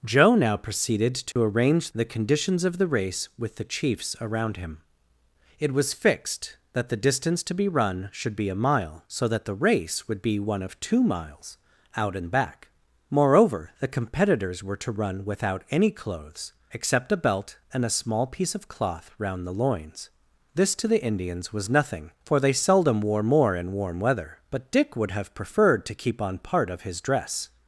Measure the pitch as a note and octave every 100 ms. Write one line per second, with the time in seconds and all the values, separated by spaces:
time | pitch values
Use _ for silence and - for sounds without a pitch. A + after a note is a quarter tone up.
0 | A2+ B2 F#3 A#3+ A#2 G#2 - - - G#2+
1 | A#2 C3 - B2 A2 G#2+ B2+ E3 - A#2
2 | A#2 A2 G#2+ D3 - F3+ F3+ F3 F#3 B2
3 | F#2+ - - - A2+ - G#2+ - C#3+ G#2
4 | - - A2+ A2 A2+ G2 F2 D#2 _ _
5 | _ _ _ _ _ _ D3+ C3+ C3+ -
6 | G#3+ C3+ - - - - _ B2 A#2+ A2
7 | C3 C3 E3 E3+ - F3+ G3+ D#3 G#2 F#2
8 | G2 - A#2+ G#2 G2+ F#2+ C3 C#3+ E2 E2
9 | _ - A#2+ A2+ - G2+ F#3 F3 E2 -
10 | - G2+ A2+ G#2 G2+ G2+ F#2 - - A#3+
11 | A#3 F2+ D#2 C#2+ - - _ _ _ -
12 | G#2 F#2 E2+ B2+ B2+ - - _ _ _
13 | _ C#3+ C#3+ D3+ A3 G2 D#2+ _ C3+ -
14 | A#2 D3+ G3+ C#3+ F#2+ F2+ G2 G2+ - G#2
15 | G#2 F#2+ G2 G2+ G#2 F#2 - D3 G#3+ -
16 | A2 E2 D2 - - _ _ - - B2+
17 | C3 G3 C3 G2 - - _ B2+ A#2+ -
18 | A2+ A2 C3 - F#3 G3 - - G2 D#2+
19 | - - G2+ F#2 F2+ F#2+ C3 G2 D#2 -
20 | - _ _ _ _ D#3+ G3 - A3 A3
21 | B2 G2+ F2+ F2 F#2 G#2+ G2+ C#3+ C#3+ F2
22 | D2+ _ - C#3+ C#3 C3 - F#3+ D#3 G#2+
23 | G#2 G#2 G#2+ D3+ B2 F2+ F2 G2 F#2+ E2+
24 | A2 A#2+ D2+ - _ C3+ - C4 D4 A#2+
25 | G#2 G2+ G2 - G2 - G#3 A2+ - G#2+
26 | - - G2+ F#2 - F3+ G2 F2 G2 E2+
27 | - C3+ - - - _